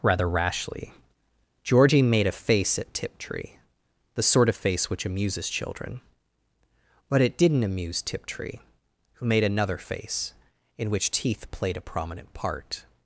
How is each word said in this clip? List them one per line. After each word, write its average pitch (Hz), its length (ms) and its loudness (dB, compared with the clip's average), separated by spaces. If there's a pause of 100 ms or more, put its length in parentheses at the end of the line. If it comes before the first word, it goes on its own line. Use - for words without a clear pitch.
Rather 90 260 2
rashly, - 640 -2 (680)
Georgie 139 380 6
made 113 240 4
a 92 60 2
face - 480 0
at - 140 -12
Tiptree, - 640 -10 (580)
the 113 80 -2
sort 120 260 4
of 104 60 0
face - 340 -2
which - 160 -6
amuses 92 440 -4
children. - 520 -8 (1080)
But 135 120 4
it 123 160 2
didn't 156 260 4
amuse 92 380 -4
Tiptree, - 580 -10 (560)
who 123 100 -10
made 110 180 4
another 101 340 2
face, - 560 -8 (440)
in 113 120 -4
which 101 220 0
teeth - 400 -4
played 92 260 -4
a 87 40 -8
prominent 85 520 -8
part. - 520 -8 (200)